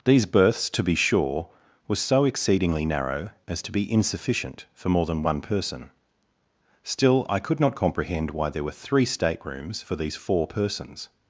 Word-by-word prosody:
These 130 -3 +6
berths, 95 0 +4
to - - +1
be 85 -1 +1
sure, 75 +1 +2 0.4
were - - 0
so 135 +1 +3
exceedingly 95 - +2
narrow 70 -3 -3 0.2
as - - -4
to - - -8
be 100 +2 -2
insufficient 100 -10 0
for - - -6
more 85 -2 +3
than 80 -2 -3
one 80 -2 0
person; 65 - -4 0.9
still, 130 -1 +3
I 100 - +1
could 160 +9 -2
not 140 -2 +3
comprehend 80 -4 -2
why 75 -1 -2
there 75 +1 -5
were 75 - -4
three 135 -2 +1
staterooms 80 - -3
for - - -5
these 75 -1 -4
four 85 -5 -1
persons. 105 -1 -5
85 Hz, 170 wpm, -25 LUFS, 75-110 Hz, 0.9 s, These